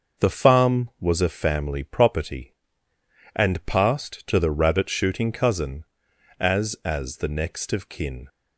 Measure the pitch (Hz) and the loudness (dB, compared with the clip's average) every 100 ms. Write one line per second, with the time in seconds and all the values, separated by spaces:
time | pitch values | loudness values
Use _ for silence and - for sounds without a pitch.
0 | _ _ 98 - 135 127 127 123 120 _ | _ _ -2 4 6 6 4 0 -4 _
1 | 85 85 87 - 82 76 73 71 69 - | -2 0 0 0 -2 -2 -4 -6 -8 2
2 | 120 - - 65 64 _ _ _ _ _ | 2 2 -6 -10 -14 _ _ _ _ _
3 | _ _ - - 101 90 - 101 104 143 | _ _ -10 -2 0 0 0 2 2 0
4 | - - - 98 82 73 80 82 - - | -8 -16 -2 0 2 2 2 2 -2 -2
5 | 95 - 117 - 127 90 69 71 - _ | -2 0 -4 0 0 0 -6 -8 -16 _
6 | _ _ _ _ 92 95 107 - 85 76 | _ _ _ _ 0 0 -2 -6 -6 -4
7 | 65 - 80 73 80 - - 104 - - | -6 -6 -6 -4 -6 -6 -6 -6 -8 -8
8 | 73 64 67 _ _ | -8 -8 -16 _ _